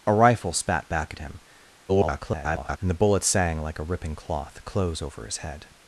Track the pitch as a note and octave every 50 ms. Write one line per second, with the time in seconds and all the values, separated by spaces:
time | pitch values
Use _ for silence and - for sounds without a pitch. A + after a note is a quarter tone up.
0 | _ G#2+ G#2 G#2+ A#2 A#2+ A#2+ - - F#2 E2 - - - F2+ D2 - - F2 D#2+
1 | D2+ - - - D#2 - - - - - - - - - - - - - G2 G2
2 | G2 D2+ C#2 - - - - D2+ C#2 D2 D#2 - C2+ - D2 - F#2+ F2+ F2+ E2
3 | G#2+ G#2 G2+ F#2 - - - G2+ F2+ E2+ D#2+ D#2 D#2 D#2 D#2 - D#2 D#2+ F2+ -
4 | - D#2 D2+ - - - E2 D2 - - - - - - - G#2 F#2+ F2 D#2+ -
5 | D#2+ D2 - - A1 G#1+ - - - D#2+ C#2+ D2 - - - - -